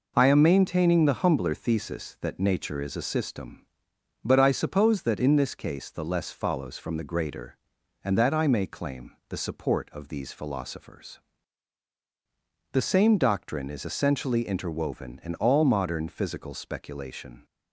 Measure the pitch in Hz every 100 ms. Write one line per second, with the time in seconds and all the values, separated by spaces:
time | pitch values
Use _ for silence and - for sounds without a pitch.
0 | _ - 131 147 156 190 185 180 175 170
1 | 151 127 180 139 87 78 - 110 - 57
2 | - - 82 - 98 90 - 73 71 87
3 | - 127 - - 62 - _ _ _ _
4 | _ _ 117 131 135 131 - 190 220 214
5 | - 104 127 147 139 - 85 69 - -
6 | 80 87 - - 95 73 67 - 87 80
7 | 78 85 78 64 60 _ _ _ _ _
8 | 98 98 123 156 156 113 95 - 80 64
9 | 62 _ _ 87 - - - 92 - 76
10 | 71 73 67 - 76 67 64 - - -
11 | - - _ _ _ _ _ _ _ _
12 | _ _ _ _ _ _ _ 135 - 190
13 | 214 202 120 101 - 73 67 71 80 -
14 | 143 139 139 120 113 95 90 80 78 65
15 | 64 62 85 85 113 143 151 104 87 82
16 | 80 - 95 78 71 71 - 73 - 71
17 | 67 - 65 60 _ _ _